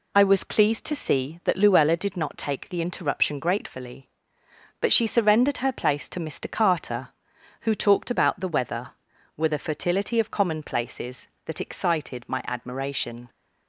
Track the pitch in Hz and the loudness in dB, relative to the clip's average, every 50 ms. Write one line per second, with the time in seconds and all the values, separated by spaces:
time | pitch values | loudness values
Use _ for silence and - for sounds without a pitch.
0 | _ _ _ 202 202 190 196 190 - _ - - 208 214 226 - _ - 302 - | _ _ _ 4 6 6 4 2 2 _ 4 4 4 4 4 -2 _ -4 -4 -2
1 | - - 143 135 127 143 165 175 _ - - - 202 208 190 165 147 151 165 165 | 0 2 2 2 0 -4 -8 -4 _ -2 2 4 4 6 6 6 6 4 2 2
2 | 196 202 - 180 160 139 - - - 147 143 - - - 180 170 165 175 - - | 0 -4 -2 -2 -4 -4 -4 -8 -4 -4 -4 -6 -6 -8 -4 -4 -4 -4 -4 -4
3 | 170 147 131 _ - - 147 139 143 170 190 208 - - - 131 127 123 123 135 | -4 -4 -2 _ -2 -4 -2 -2 -2 -2 -2 -2 -4 -8 -12 -10 -10 -10 -12 -14
4 | - _ _ _ _ _ _ _ _ _ - - - _ _ _ - - - - | -18 _ _ _ _ _ _ _ _ _ -20 -20 -20 _ _ _ 0 2 2 2
5 | 240 214 - 233 208 208 208 233 254 277 269 - 254 269 254 - - 160 143 147 | 2 2 2 2 4 4 4 4 4 2 0 -2 -4 -4 -4 0 0 0 0 0
6 | - - - 180 165 156 - - - - - - 226 196 180 170 - - 117 120 | -4 -6 -4 -6 -4 -4 -6 -6 -8 -8 -2 2 2 2 2 0 -2 -6 -6 -6
7 | 135 - _ _ _ _ _ _ - - - _ - 220 214 - - 208 202 - | -6 -10 _ _ _ _ _ _ -20 -20 -20 _ -2 -2 -2 2 4 4 4 4
8 | - - 247 196 151 143 - - - 180 156 139 123 - 117 117 127 - _ _ | 2 -4 0 2 2 2 0 -2 -6 0 0 0 0 0 -4 -6 -6 -10 _ _
9 | _ _ _ _ _ _ _ - 156 156 151 143 - - 151 - - 175 175 196 | _ _ _ _ _ _ _ 0 0 0 0 0 -2 -4 -4 -2 0 0 0 0
10 | 202 - 233 226 214 - - - 196 180 160 156 147 - 139 120 120 120 - - | 0 0 0 0 0 0 0 0 0 0 0 -4 -4 -2 -2 -2 -2 -2 -6 -6
11 | 120 123 127 - - _ _ _ _ - - - - _ - - - 180 165 160 | -6 -6 -8 -10 -14 _ _ _ _ -8 -6 -6 -6 _ -4 -2 0 0 0 0
12 | - - 131 123 - - 127 127 - - 123 120 _ 123 127 131 135 139 139 - | -2 -6 -8 -8 -6 -4 -6 -4 -4 -4 -8 -6 _ -8 -6 -4 -4 -4 -4 -4
13 | - 123 117 120 123 123 _ _ _ _ _ _ _ | -6 -6 -6 -10 -12 -14 _ _ _ _ _ _ _